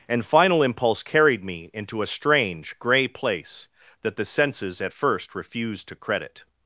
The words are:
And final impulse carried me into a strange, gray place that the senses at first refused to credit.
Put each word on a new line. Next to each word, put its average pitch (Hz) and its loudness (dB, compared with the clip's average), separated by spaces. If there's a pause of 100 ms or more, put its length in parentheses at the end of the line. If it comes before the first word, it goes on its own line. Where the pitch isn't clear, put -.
And 117 0
final 170 6
impulse 120 0
carried 147 4
me 87 -10
into 107 -6
a 101 -2
strange, 107 0
gray 127 2
place - -6 (340)
that 110 -4
the 107 -4
senses 120 -2
at 95 -6
first - -4
refused 107 -8
to 95 -14
credit. - -6 (220)